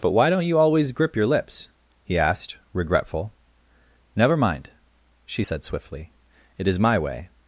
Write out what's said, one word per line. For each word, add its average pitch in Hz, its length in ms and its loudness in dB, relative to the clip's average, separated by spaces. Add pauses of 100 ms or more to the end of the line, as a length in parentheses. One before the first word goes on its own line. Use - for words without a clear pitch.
"But 87 100 2
why 117 180 4
don't 180 160 0
you 170 120 0
always 156 340 4
grip 156 240 -2
your 107 120 2
lips?" - 420 -2 (340)
he 90 140 -2
asked, 80 400 0 (160)
regretful. 85 600 -2 (840)
"Never 127 200 4
mind," 92 360 -2 (540)
she - 180 -6
said 76 220 -4
swiftly. - 500 -10 (440)
"It 92 100 -2
is 92 120 2
my 113 180 4
way." 73 320 -4 (180)